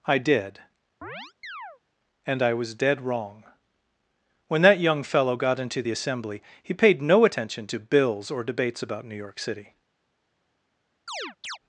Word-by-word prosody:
I 140 -2 +3
did, 125 -8 0 1.7
and 135 -2 -2
I 120 -1 +2
was 115 -1 -6
dead 140 +5 +1
wrong. 110 -4 -7 1.0
When 160 0 0
that 200 0 +9
young 155 -4 +2
fellow 130 -3 +1
got 130 +1 0
into 130 0 -5
the 120 -2 -4
Assembly 110 -4 -6 0.2
he 185 - -6
paid 195 -2 +5
no 185 +10 +6
attention 115 - 0
to 115 +2 -6
bills 110 -3 +1
or 120 - -5
debates 125 0 -4
about 110 +2 -8
New 110 -2 -13
York 100 -1 -14
City. 105 -1 -9
125 Hz, 140 wpm, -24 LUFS, 110-140 Hz, 1.7 s, that